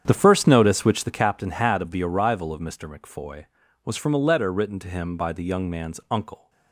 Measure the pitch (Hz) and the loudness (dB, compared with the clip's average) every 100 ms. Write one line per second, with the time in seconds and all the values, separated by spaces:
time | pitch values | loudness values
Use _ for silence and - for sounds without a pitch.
0 | - - 202 196 - 127 107 95 113 101 | 2 6 6 6 6 8 6 4 2 0
1 | - - 107 - 95 - 120 98 87 90 | -6 0 -2 0 -8 -2 0 0 -4 -4
2 | 87 90 110 107 80 78 82 - 78 73 | -2 0 0 -2 -6 -8 -10 -10 -16 -16
3 | - - 71 73 - _ _ _ - 110 | -16 -14 -12 -14 -20 _ _ _ -10 -4
4 | 151 143 143 165 95 92 104 98 92 87 | -2 0 2 2 0 -2 -4 -6 -8 -6
5 | 87 85 85 82 87 92 92 85 82 - | -6 -4 -6 -4 -4 -4 -4 -6 -8 -12
6 | _ 110 95 - _ _ _ | _ -6 -6 -18 _ _ _